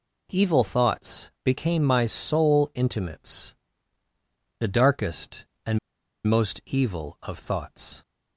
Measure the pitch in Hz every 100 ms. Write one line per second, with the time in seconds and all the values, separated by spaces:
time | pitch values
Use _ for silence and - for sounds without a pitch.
0 | _ _ _ 185 196 151 107 123 123 -
1 | - - - _ - 131 165 170 143 127
2 | 117 - - 156 156 147 147 - 123 113
3 | 90 85 - - - _ _ _ _ _
4 | _ _ _ _ _ _ 110 117 135 -
5 | 95 - - - - _ - 107 _ _
6 | _ _ 107 113 107 - - 135 123 87
7 | 76 - - 90 - 92 71 - - -
8 | _ _ _